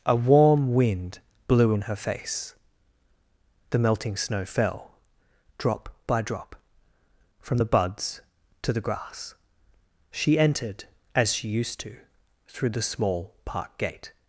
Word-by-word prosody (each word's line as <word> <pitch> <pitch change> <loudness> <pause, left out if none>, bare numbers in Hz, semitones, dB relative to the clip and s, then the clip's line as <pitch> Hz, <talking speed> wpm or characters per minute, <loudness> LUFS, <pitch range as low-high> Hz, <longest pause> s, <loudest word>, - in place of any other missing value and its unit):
A 125 - +5
warm 140 +2 +7
wind 100 -7 +1 0.3
blew 120 -3 +6
in 105 - 0
her 105 +1 -5
face; 105 - -5 1.2
the 120 - +2
melting 110 -2 +1
snow 100 -1 -2
fell 95 - -2 0.6
drop - - -3
by 115 -1 +2
drop 115 -1 -8 0.9
from 120 - -1
the 115 -1 +3
buds 95 -2 0 0.4
to - - -1
the - - -2
grass. - - -7 0.8
She 155 +1 +2
entered, 140 -10 +1 0.3
as 115 -3 +4
she 115 - -3
used 115 +2 -3
to, - - -13 0.5
through 125 - -3
the 115 - -4
small 95 -6 -2
park - - -8
gate. - - -6
115 Hz, 130 wpm, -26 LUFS, 105-125 Hz, 1.2 s, warm